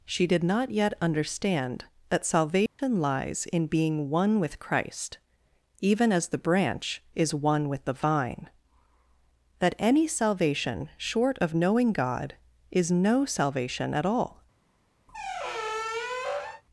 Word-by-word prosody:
She 180 -3 +1
did 175 -1 +3
not 220 +9 +1
yet 210 0 +2
understand 155 - -1 0.2
that - - +1
salvation 200 - +2
lies 140 -3 -1
in 165 -3 0
being 155 -2 0
one 195 +8 +3
with 155 -6 -3
Christ, - - -3 0.6
even 215 +4 +4
as 175 -2 +1
the - - -2
branch 180 +3 0
is 165 -2 +1
one 150 0 +1
with 140 -1 -6
the 135 - -2
vine; 150 -2 -1 1.1
that 175 -1 +2
any 275 +10 +5
salvation 190 - 0
short 255 +3 +1
of 165 -2 0
knowing 210 +7 +3
God 125 -8 -2 0.4
is 180 -1 +1
no 210 +10 +4
salvation 135 - -2
at 150 - 0
all. 215 +7 -1
175 Hz, 120 wpm, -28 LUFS, 150-210 Hz, 1.1 s, any